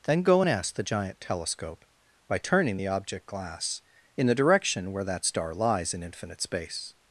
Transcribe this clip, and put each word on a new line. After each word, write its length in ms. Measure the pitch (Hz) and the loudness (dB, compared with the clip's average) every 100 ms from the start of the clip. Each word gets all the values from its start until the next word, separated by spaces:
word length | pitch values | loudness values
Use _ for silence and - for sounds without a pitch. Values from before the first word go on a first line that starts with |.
Then 200 | - 160 | 2 4
go 180 | 180 185 | 6 6
and 80 | 180 | 6
ask 280 | 107 - - | 2 0 -4
the 80 | |
giant 360 | 101 107 95 - | -2 -2 -2 -8
telescope, 640 | - 90 80 - 82 82 _ _ _ _ _ | -4 -4 -4 -6 -8 -10 _ _ _ _ _
by 100 | 95 | -4
turning 400 | - 185 151 | 2 2 2
the 120 | 95 95 | 0 -2
object 380 | 95 98 95 | -2 -4 -12
glass 560 | - 98 90 78 - - _ _ _ | -8 -10 -8 -8 -8 -8 _ _ _
in 120 | - 123 | 0 2
the 80 | |
direction 560 | 120 143 190 - - 92 | 4 6 4 2 -4 -4
where 140 | 98 | -4
that 200 | 98 90 | -2 -2
star 300 | - - 82 | -2 -2 -4
lies 380 | 82 113 101 85 | 0 2 2 -2
in 100 | 90 | -6
infinite 380 | 85 - 85 82 | -10 -12 -14 -10
space. 520 | - 92 80 - - _ _ | -6 -6 -6 -12 -14 _ _